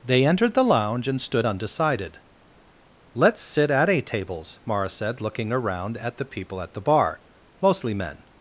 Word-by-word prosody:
They 130 +2 +4
entered 185 +10 +4
the 260 - +5
lounge 115 - +2
and 135 -1 -1
stood 120 -2 +1
undecided. 120 - -2 0.9
"Let's - - +4
sit 150 -1 +3
at 135 +7 +4
a 190 - +4
tables," 95 -6 -7
Mara 100 -4 -2
said, 110 +5 -4
looking 110 +1 -5
around 105 -3 -3
at 120 +1 -7
the 140 - -5
people 95 -6 -9
at 85 - -11
the - - -8
bar, - - +2 0.4
mostly 180 - +2
men. 95 -3 -7
120 Hz, 170 wpm, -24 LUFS, 105-135 Hz, 0.9 s, the